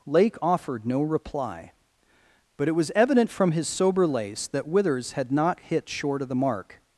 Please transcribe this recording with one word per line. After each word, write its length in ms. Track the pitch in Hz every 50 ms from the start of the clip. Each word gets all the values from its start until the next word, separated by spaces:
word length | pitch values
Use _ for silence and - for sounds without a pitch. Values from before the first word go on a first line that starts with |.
| _
Lake 300 | 143 143 165 202 226 - -
offered 440 | - 170 180 139 - - 131 113 107
no 160 | 120 127 135
reply, 720 | 151 156 156 151 _ - - 147 131 110 87 82 82 - _ _ _ _ _ _ _ _ _ _ _ _ _ _ _ _ _
but 100 | - 143
it 60 | 156 160
was 180 | 170 160 139 -
evident 340 | 208 233 254 285 240 233 220
from 220 | - - 196 175
his 160 | 156 165 147
sober 400 | - - - 190 190 185 190 185
lace 400 | 160 135 117 107 98 107 - -
that 200 | - - 139 -
Withers 460 | 151 165 202 202 175 135 127 120 - -
had 180 | 139 131 120
not 280 | 139 147 156 175 175 -
hit 300 | - - 165 151 - -
short 320 | - - - 143 139 139
of 80 | 139 127
the 60 | 131
mark. 460 | 127 131 135 113 98 90 _ - _ _ _ _